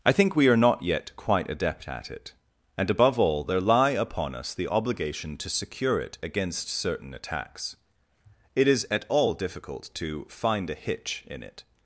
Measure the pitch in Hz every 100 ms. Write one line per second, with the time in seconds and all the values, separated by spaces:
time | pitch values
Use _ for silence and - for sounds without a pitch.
0 | - 123 196 151 135 117 120 - 87 78
1 | - - - 95 - 76 87 - - 60
2 | - - - _ _ _ _ - 92 104
3 | 127 117 90 73 73 92 95 117 139 113
4 | 113 - 73 62 - - 85 107 117 101
5 | 78 73 78 73 82 - - - 131 98
6 | 58 - 85 101 92 - - - 92 78
7 | 67 65 - 76 - - - - _ _
8 | _ _ _ _ _ - 135 131 - 107
9 | - 139 123 82 92 85 - 65 - -
10 | 80 76 - - 117 107 87 80 - -
11 | - - - 67 52 - _ _